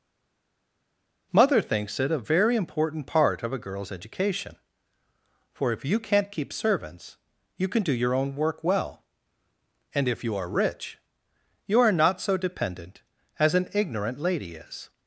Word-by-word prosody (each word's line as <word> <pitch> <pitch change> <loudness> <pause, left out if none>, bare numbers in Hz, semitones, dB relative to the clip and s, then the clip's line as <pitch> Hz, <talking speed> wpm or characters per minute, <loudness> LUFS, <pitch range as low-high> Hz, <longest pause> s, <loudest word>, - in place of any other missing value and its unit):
Mother - - +7
thinks 105 +2 -3
it 135 - +1
a 160 - +1
very 185 - +3
important 155 - -2
part 155 -6 +2
of 115 - -3
a - - -2
girl's 100 -1 -8
education; 115 - -4 1.0
for 130 -4 -1
if 115 - -6
you 210 +10 +2
can't 205 -2 +1
keep 150 -8 -5
servants 195 - -3 0.4
you 190 - 0
can 220 +2 0
do 155 - 0
your 125 0 +1
own 135 +1 -1
work 155 +2 -2
well, 190 +3 -1 0.9
and 140 -3 +1
if 120 0 -2
you 110 -3 -2
are 90 -2 -4
rich - - -2 0.7
you 220 +5 +4
are 230 -3 +6
not 175 +1 +3
so 195 -2 +1
dependent 95 - -5 0.4
as 155 +1 +4
an 180 0 +2
ignorant 125 - -1
lady 150 - -2
is. 80 - -12
155 Hz, 155 wpm, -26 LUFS, 115-185 Hz, 1.0 s, Mother